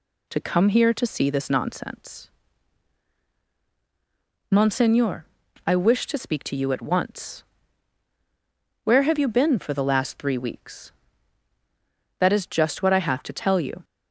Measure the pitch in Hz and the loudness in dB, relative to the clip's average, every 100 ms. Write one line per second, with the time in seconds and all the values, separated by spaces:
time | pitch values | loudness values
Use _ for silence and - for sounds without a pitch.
0 | _ _ _ - - 175 202 214 226 226 | _ _ _ -6 -2 2 4 4 2 0
1 | 240 - 139 139 - 135 90 - - - | -4 -2 0 0 0 -2 -2 -8 -12 -14
2 | - - - _ _ _ _ _ _ _ | -18 -20 -20 _ _ _ _ _ _ _
3 | _ _ _ _ _ _ _ _ _ _ | _ _ _ _ _ _ _ _ _ _
4 | _ _ _ _ _ 196 214 - 233 233 | _ _ _ _ _ 4 4 4 4 4
5 | 226 - - _ _ _ - 180 190 247 | 2 -4 -12 _ _ _ 0 2 4 2
6 | - - - 147 - 139 135 131 120 175 | -2 -8 -4 -6 -4 -4 -2 -2 -2 -2
7 | - - - - _ _ _ _ _ _ | -2 -10 -16 -16 _ _ _ _ _ _
8 | _ _ _ _ _ _ _ _ - 247 | _ _ _ _ _ _ _ _ 2 4
9 | 277 294 277 220 311 240 - 143 135 135 | 4 0 2 2 2 0 0 -2 2 2
10 | 135 - 143 127 127 - - - - _ | 0 -4 -4 -2 -4 -8 -18 -20 -20 _
11 | _ _ _ _ _ _ _ _ _ _ | _ _ _ _ _ _ _ _ _ _
12 | _ _ 185 202 - - 156 - 190 190 | _ _ 2 2 -2 -2 -2 0 0 2
13 | 160 131 - - 196 190 143 - - _ | 0 -4 -6 -6 -2 0 -2 -8 -16 _
14 | _ | _